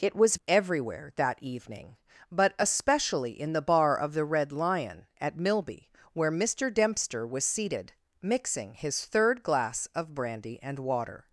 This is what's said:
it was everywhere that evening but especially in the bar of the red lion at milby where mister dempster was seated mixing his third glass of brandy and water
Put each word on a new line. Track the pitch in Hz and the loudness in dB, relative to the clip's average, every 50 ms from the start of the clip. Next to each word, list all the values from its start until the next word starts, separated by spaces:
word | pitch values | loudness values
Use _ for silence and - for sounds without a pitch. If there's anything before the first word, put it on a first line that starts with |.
it | 185 196 - | -2 -2 4
was | 196 220 220 - - _ | 4 4 6 4 0 _
everywhere | - 175 208 196 180 175 147 123 113 87 - 147 139 _ | 4 4 4 4 2 -2 -2 -2 -4 -6 -8 -12 -10 _
that | - 143 127 123 - | 0 0 0 0 -4
evening | - 131 123 120 - - 110 - - 87 - _ _ _ - - - _ | -8 -10 -10 -10 -10 -12 -14 -14 -14 -18 -20 _ _ _ -20 -20 -20 _
but | 175 175 190 196 - - | 2 4 4 4 4 2
especially | 208 - - - - 269 277 294 - - - 151 127 120 | 0 0 0 0 2 2 2 2 2 0 -2 -2 -2 -4
in | 113 - 143 156 | -6 -6 -4 -2
the | 160 156 | -2 0
bar | 139 - 170 160 156 147 135 | 2 4 6 6 6 4 4
of | - 147 147 | 2 0 -2
the | 151 156 151 | 0 -2 -2
red | 147 160 156 147 143 | 2 2 0 0 0
lion | 143 143 165 175 190 175 131 101 85 85 104 _ _ _ | -2 -2 0 0 0 0 -2 -6 -8 -14 -18 _ _ _
at | 139 151 - | -6 -4 -4
milby | 151 175 196 214 214 160 131 - - - _ _ - - - | -2 0 2 2 0 -2 -4 -12 -14 -18 _ _ -20 -20 -10
where | _ 165 160 156 | _ 0 0 2
mister | 160 165 208 240 - - 269 262 | 2 2 0 0 0 -2 -2 0
dempster | 202 220 214 220 214 - - - - 113 113 | 4 4 2 4 2 -2 -4 -4 -4 -6 -4
was | 117 127 135 - | -4 -4 -2 -2
seated | - - - 214 196 147 104 92 - _ _ _ _ _ _ | -2 -2 -2 -2 -2 -4 -6 -6 -10 _ _ _ _ _ _
mixing | - 190 240 254 254 - - 139 107 98 113 | -2 -2 -2 0 -2 -4 -6 -6 -8 -10 -10
his | - - 147 135 - - | -6 -6 -4 -4 -4 -8
third | - - 214 220 226 254 240 | -2 0 2 2 2 2 0
glass | _ - 151 131 117 113 113 - - - _ | _ 0 2 2 0 -2 -4 -8 -10 -6 _
of | 165 165 160 147 | -6 -6 -6 -6
brandy | 143 123 117 113 113 107 113 120 - | -6 -4 -4 -6 -8 -8 -10 -12 -10
and | - 135 139 139 | -8 -8 -8 -6
water | 131 131 131 120 117 98 98 - - _ | -2 -2 0 0 -2 -4 -8 -16 -18 _